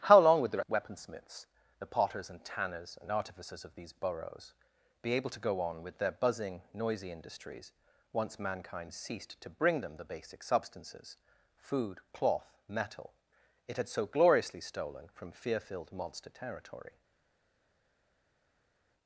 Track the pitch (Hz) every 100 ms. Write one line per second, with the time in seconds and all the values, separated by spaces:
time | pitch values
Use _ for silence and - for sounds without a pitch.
0 | - 202 160 165 117 101 - 107 - 104
1 | - - - - - _ _ _ 95 120
2 | 101 104 90 87 - - 95 85 87 -
3 | - 107 101 - - 87 82 - 85 -
4 | 95 82 50 - - _ _ _ _ _
5 | 113 123 127 - 113 95 85 82 87 -
6 | 98 87 123 113 101 90 - 101 113 107
7 | 95 82 - - 82 64 - _ _ _
8 | _ 117 107 - 101 92 - 90 85 -
9 | - 110 - - - 80 170 160 87 78
10 | 78 82 - - - 120 - - 71 -
11 | - - _ _ _ _ - 139 110 90
12 | _ - 131 80 - _ - 107 104 -
13 | - _ _ _ _ _ - 120 110 -
14 | 104 143 175 139 - 87 - - 78 67
15 | 80 - 90 - 117 110 - 92 80 95
16 | 82 - - - 127 87 - - - _
17 | _ _ _ _ _ _ _ _ _ _
18 | _ _ _ _ _ _ _ _ _ _